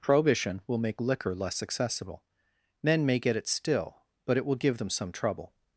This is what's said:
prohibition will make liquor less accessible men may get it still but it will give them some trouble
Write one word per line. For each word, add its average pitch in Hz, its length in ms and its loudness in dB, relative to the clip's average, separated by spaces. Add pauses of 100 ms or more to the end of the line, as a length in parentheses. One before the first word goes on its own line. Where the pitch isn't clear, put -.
prohibition 139 640 2
will 120 140 -2
make 113 220 -2
liquor 120 360 -2
less 92 260 -4
accessible 101 600 -6 (580)
men 156 240 4
may 127 140 2
get 120 160 2
it 107 120 -4
still - 500 -2 (280)
but 123 120 2
it 127 80 0
will 139 100 0
give 127 220 0
them 101 140 -6
some 92 220 -6
trouble 90 400 -4 (240)